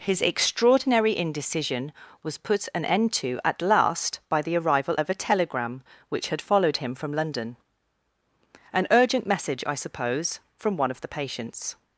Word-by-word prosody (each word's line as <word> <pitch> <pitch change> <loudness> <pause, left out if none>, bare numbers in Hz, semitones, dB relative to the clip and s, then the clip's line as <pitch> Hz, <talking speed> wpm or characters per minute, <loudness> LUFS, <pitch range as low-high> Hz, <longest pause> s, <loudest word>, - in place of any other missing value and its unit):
His 190 -2 0
extraordinary 235 +2 +4
indecision 150 -4 -3 0.3
was 155 -2 -6
put 205 -2 -1
an 175 -2 -2
end 220 +5 +2
to 125 -1 -4
at - - 0
last 180 -3 +3
by 155 -1 +2
the 165 +2 -3
arrival 150 -5 +2
of 155 +4 -1
a - - +1
telegram 130 - -1 0.3
which - - -3
had 155 -2 -3
followed 190 -8 +3
him 130 -3 -6
from 145 +2 -7
London. 125 -7 -4 1.2
An 185 0 +2
urgent 250 -1 +5
message, 155 -10 -1
I 145 - -1
suppose, 130 +4 -3 0.2
from 210 -4 -2
one 130 -1 0
of - - -17
the - - -9
patients. 125 -5 -6
155 Hz, 160 wpm, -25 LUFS, 135-195 Hz, 1.2 s, urgent